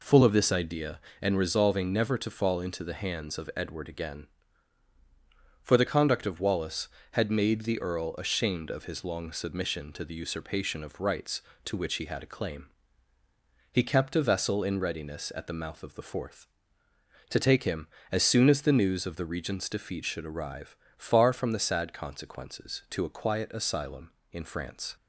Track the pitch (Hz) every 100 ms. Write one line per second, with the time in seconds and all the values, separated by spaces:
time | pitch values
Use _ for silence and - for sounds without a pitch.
0 | - 139 123 104 - 90 82 82 78 -
1 | - - 101 98 90 107 104 98 92 101
2 | 113 123 - - 98 90 92 - 82 85
3 | 95 87 78 - 85 - 87 80 76 76
4 | 80 73 73 _ _ _ _ _ _ _
5 | _ _ _ _ _ _ - 123 123 147
6 | 147 123 104 85 95 92 78 - - -
7 | - - 107 107 104 110 110 113 90 85
8 | 82 - 101 - 110 87 76 53 - 82
9 | 90 85 82 - 85 85 92 87 73 -
10 | 76 82 82 82 - 98 98 - 76 -
11 | 98 85 - - - - - 98 85 -
12 | 78 76 - - 95 71 67 _ _ _
13 | _ _ _ _ _ _ _ - - 170
14 | 151 165 127 95 - 101 95 98 90 80
15 | 73 73 - - - 82 80 76 85 -
16 | - 95 65 - - _ _ _ _ _
17 | _ _ _ 117 131 135 - 82 73 -
18 | - 95 - 123 131 139 156 139 98 92
19 | 92 82 85 87 87 95 - 104 - 85
20 | - - 78 80 73 - - _ _ _
21 | - 117 123 127 120 107 - 87 85 -
22 | 73 69 - - 65 - - - _ -
23 | 82 - 113 107 110 80 - 85 69 69
24 | 80 _ _ 85 82 - 67 - - -